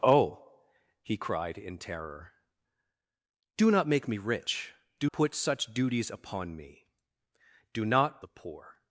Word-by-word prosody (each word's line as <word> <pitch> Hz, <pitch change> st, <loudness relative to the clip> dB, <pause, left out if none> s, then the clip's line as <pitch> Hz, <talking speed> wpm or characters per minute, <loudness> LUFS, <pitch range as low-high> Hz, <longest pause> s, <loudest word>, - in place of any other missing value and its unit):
Oh," -, -, +4 dB, 0.4 s
he -, -, -3 dB
cried -, -, -4 dB
in 90 Hz, -1 st, -11 dB
terror," 80 Hz, -3 st, -10 dB, 1.2 s
do 220 Hz, +1 st, +7 dB
not 190 Hz, -6 st, +5 dB
make 145 Hz, -3 st, +2 dB
me 115 Hz, -3 st, -1 dB
rich! 115 Hz, +4 st, -2 dB, 0.3 s
Do 145 Hz, -, +2 dB
put 150 Hz, -1 st, +2 dB
such 140 Hz, -7 st, 0 dB
duties 125 Hz, -2 st, 0 dB
upon 90 Hz, -5 st, -8 dB
me! 70 Hz, -2 st, -19 dB, 0.8 s
Do 110 Hz, -, -2 dB
not 135 Hz, +5 st, +3 dB
the -, -, -16 dB
poor -, -, -16 dB
120 Hz, 135 wpm, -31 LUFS, 90-145 Hz, 1.2 s, do